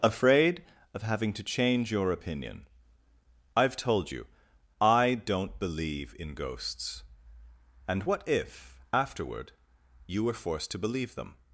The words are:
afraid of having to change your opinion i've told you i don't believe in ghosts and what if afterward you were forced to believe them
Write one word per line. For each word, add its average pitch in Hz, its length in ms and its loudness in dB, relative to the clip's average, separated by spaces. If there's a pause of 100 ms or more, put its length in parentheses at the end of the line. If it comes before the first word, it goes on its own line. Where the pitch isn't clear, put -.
afraid 139 600 6 (300)
of 107 100 -8
having 110 300 0
to 101 100 -8
change 123 480 0
your 95 200 2
opinion 69 560 -6 (880)
i've 127 200 4
told 104 360 2
you 60 180 -10 (540)
i 120 340 6
don't 95 440 -2
believe 78 600 -4
in 76 160 -10
ghosts - 680 -8 (840)
and 95 140 0
what 190 260 -2
if - 540 -4 (120)
afterward 73 600 -4 (520)
you 98 180 -2
were 117 100 2
forced 80 380 -6
to 98 80 -6
believe 117 360 -4
them 58 200 -12 (180)